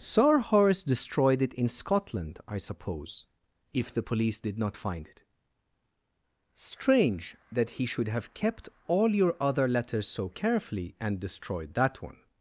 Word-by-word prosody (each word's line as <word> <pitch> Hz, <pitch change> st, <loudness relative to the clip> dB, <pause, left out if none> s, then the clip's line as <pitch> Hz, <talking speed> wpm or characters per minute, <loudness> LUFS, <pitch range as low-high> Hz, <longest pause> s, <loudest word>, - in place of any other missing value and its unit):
"Sir 300 Hz, 0 st, +7 dB
Horace 205 Hz, -5 st, +5 dB
destroyed 135 Hz, -2 st, +2 dB
it 130 Hz, -, -1 dB
in 120 Hz, -1 st, 0 dB
Scotland, 120 Hz, -, -1 dB
I 105 Hz, -, -6 dB
suppose, 95 Hz, -, -6 dB, 0.4 s
if 125 Hz, 0 st, -3 dB
the 115 Hz, -, 0 dB
police 115 Hz, -2 st, -1 dB
did 105 Hz, -1 st, -5 dB
not 105 Hz, -2 st, -2 dB
find 85 Hz, -7 st, -6 dB
it." -, -, -25 dB, 1.3 s
"Strange 215 Hz, -, +2 dB, 0.2 s
that 115 Hz, -1 st, 0 dB
he 130 Hz, -, -3 dB
should 120 Hz, -2 st, -2 dB
have 115 Hz, 0 st, -5 dB
kept 220 Hz, +2 st, -3 dB, 0.2 s
all 210 Hz, +6 st, +4 dB
your 185 Hz, -4 st, +3 dB
other 140 Hz, -1 st, +2 dB
letters 120 Hz, -4 st, -1 dB
so 95 Hz, -2 st, -3 dB
carefully 110 Hz, -, -2 dB
and 105 Hz, -3 st, -3 dB
destroyed 90 Hz, -4 st, -4 dB
that 130 Hz, +2 st, +1 dB
one. -, -, -13 dB
120 Hz, 150 wpm, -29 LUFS, 105-175 Hz, 1.3 s, Sir